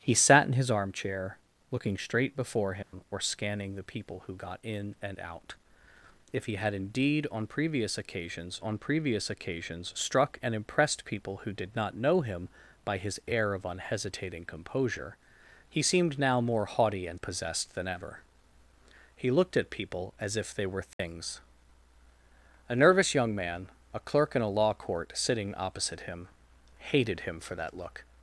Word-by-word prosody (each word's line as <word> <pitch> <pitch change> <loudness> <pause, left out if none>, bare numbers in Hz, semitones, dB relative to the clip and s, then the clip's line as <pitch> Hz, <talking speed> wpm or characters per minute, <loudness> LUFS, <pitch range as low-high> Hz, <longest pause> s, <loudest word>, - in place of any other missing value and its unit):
He 120 - +3
sat 140 +5 +11
in - - +1
his 130 0 +2
armchair, 95 -1 -2 0.3
looking 120 -5 -2
straight 115 +6 0
before 105 -6 -1
him 95 -1 -12
or - - -5
scanning 105 -1 -2
the 95 - -10
people 95 -2 -11
who 95 - -10
got 90 0 -11
in 105 -2 -7
and 100 -2 -8
out. 85 +1 -11 0.8
If - - -3
he 110 - -2
had 105 +1 0
indeed 130 +10 +1
on 110 -1 -4
previous 140 - -1
occasions 90 -1 -7
on 110 -1 -3
previous 145 -5 0
occasions 85 0 -7
struck - - +3
and 120 -2 0
impressed 115 +8 +2
people 100 -2 -7
who 110 - -5
did 95 -1 -7
not 105 -2 -2
know 150 +10 +5
him 90 - -5 0.4
by - - 0
his 100 -2 -5
air 110 -4 +2
of 95 -1 -7
unhesitating 90 -1 -5
composure, 110 +10 -4 0.5
he 155 - 0
seemed 170 -4 +4
now 130 -2 +5
more 115 -3 +1
haughty 100 -4 +1
and 90 +1 -9
possessed - - -3
than - - -4
ever. - - -7 0.9
He 125 0 -1
looked 180 +6 +4
at - - +1
people 90 +1 -7
as 105 +1 -2
if 105 - -4
they 100 - -1
were 95 0 -4
things. 85 -4 -7 1.3
A 120 - -1
nervous 185 +5 +8
young 120 -7 +3
man, 90 -1 -4 0.3
a - - -5
clerk 145 0 +2
in - - +4
a 105 - +1
law 105 +1 +4
court, - - -5
sitting 105 -5 +1
opposite 95 0 -3
him, 90 0 -10 0.5
hated - - +1
him 80 - -6
for - - -8
that - - -7
look. - - -12
105 Hz, 170 wpm, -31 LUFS, 95-125 Hz, 1.3 s, sat